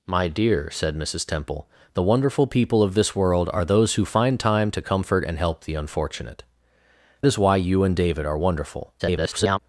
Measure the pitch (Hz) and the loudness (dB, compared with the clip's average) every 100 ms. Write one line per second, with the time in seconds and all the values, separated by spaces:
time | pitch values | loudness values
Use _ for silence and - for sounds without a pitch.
0 | - 90 90 78 113 87 73 - 78 76 | -2 0 0 0 0 0 -2 -4 -4 -4
1 | 76 80 - 78 73 73 - _ _ - | -6 -6 -6 -6 -6 -10 -12 _ _ -2
2 | 90 123 139 - 139 127 117 113 104 101 | 2 2 2 0 0 2 2 2 4 2
3 | 101 98 92 90 87 92 85 104 110 - | 0 2 2 2 0 -2 2 2 4 0
4 | 98 110 123 127 110 107 107 95 - 98 | 0 2 0 0 0 0 0 -4 -2 -2
5 | 95 95 80 82 85 82 - 78 73 - | 0 0 0 -2 -2 -4 -6 -6 -4 -4
6 | 73 - 58 - _ _ _ _ _ _ | -6 -6 -12 -14 _ _ _ _ _ _
7 | _ _ 143 110 98 98 90 95 95 90 | _ _ 0 4 4 4 2 2 2 2
8 | 87 82 73 76 92 80 - 71 - _ | 0 0 -4 -2 0 -2 -6 -10 -14 _
9 | 85 85 80 - 101 98 | -2 -2 -2 -2 0 0